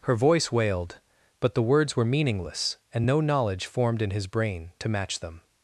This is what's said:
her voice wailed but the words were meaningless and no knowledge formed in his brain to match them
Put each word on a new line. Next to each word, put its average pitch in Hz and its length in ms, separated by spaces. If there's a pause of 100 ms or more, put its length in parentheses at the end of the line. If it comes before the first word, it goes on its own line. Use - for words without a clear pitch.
her 131 100
voice 147 360
wailed 101 480 (400)
but 131 140
the 127 80
words 139 340
were 120 100
meaningless 113 720 (140)
and 120 160
no 139 140
knowledge 131 460
formed 117 340
in 104 120
his 98 160
brain 95 500
to - 100
match 101 320
them 82 220 (220)